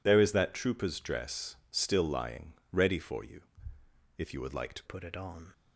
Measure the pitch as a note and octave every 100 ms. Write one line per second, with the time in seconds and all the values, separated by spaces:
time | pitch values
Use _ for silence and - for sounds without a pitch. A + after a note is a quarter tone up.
0 | G#2 G#2 G2+ G#2 F2 - B2 A#2 F#2+ D2+
1 | - B1+ A#1+ - - - _ - - G2
2 | D#2+ C2 A#1+ A#1 D#2+ - _ F2+ F#2 F2
3 | - A1 - - _ - - - - _
4 | _ - D#2+ C#2 C2 C2 B1 - - F#2
5 | E2+ F2+ F#2+ E2 E2 _ _